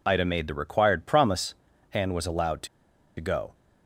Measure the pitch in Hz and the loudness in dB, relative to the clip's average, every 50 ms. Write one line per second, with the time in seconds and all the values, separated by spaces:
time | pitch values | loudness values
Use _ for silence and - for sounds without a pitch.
0 | _ 98 98 90 90 90 87 85 80 76 76 71 73 - - 110 104 107 95 82 | _ 2 2 2 2 0 0 -2 -4 -4 -6 -6 -6 -2 2 4 4 4 4 2
1 | - - - 151 143 107 92 - - - - _ _ _ _ _ _ _ - 107 | 0 2 4 4 4 4 2 -2 -4 -10 -12 _ _ _ _ _ _ _ -4 -4
2 | 95 92 90 85 80 87 82 85 82 80 78 76 - - _ _ _ _ _ _ | -2 -2 -2 -4 -4 -4 -2 -2 -2 -2 -2 -4 -8 -16 _ _ _ _ _ _
3 | _ _ _ - 80 90 85 67 52 - - _ _ _ _ _ _ | _ _ _ -8 -4 -4 -4 -4 -4 -8 -16 _ _ _ _ _ _